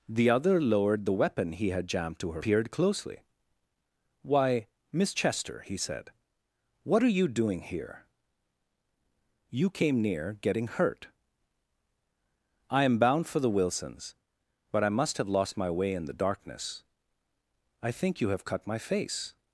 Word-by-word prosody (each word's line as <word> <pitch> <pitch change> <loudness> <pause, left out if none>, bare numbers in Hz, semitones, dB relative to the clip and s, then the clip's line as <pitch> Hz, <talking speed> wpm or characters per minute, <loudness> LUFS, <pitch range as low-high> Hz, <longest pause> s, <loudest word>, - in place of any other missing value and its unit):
The 120 +2 +4
other 170 +10 +5
lowered 105 -3 +3
the - - +2
weapon 85 -3 0
he 105 +2 -2
had 90 -1 -3
jammed 85 -3 -3
to 90 - -4
her 80 -1 -8
peered 110 +6 +2
closely. 185 +5 -1 1.0
"Why, 130 -5 +2 0.2
Miss 190 +6 +1
Chester," - - -1
he - - -8
said. - - -5 0.7
"What 220 +3 +4
are 245 -5 +5
you 185 0 +4
doing 110 - -1
here? - - -10 1.4
You 160 +11 +1
came 145 -10 +2
near 105 -1 -2
getting 115 +2 -1
hurt." - - -1 1.6
"I 135 +2 +4
am 125 -4 +5
bound 135 +8 +4
for 155 - -1
the 125 -5 +2
Wilsons', 95 -3 -2 0.6
but 105 0 +2
I 105 - +4
must 140 +9 0
have 100 0 0
lost 95 +2 0
my 95 -3 -1
way 95 +3 0
in 85 -5 -5
the 70 - -11
darkness. - - -4 1.0
I 115 - -1
think 185 +9 -2
you - - +1
have 95 -2 -3
cut 95 - -5
my 110 +2 -3
face." - - -3
110 Hz, 155 wpm, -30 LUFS, 95-135 Hz, 1.6 s, other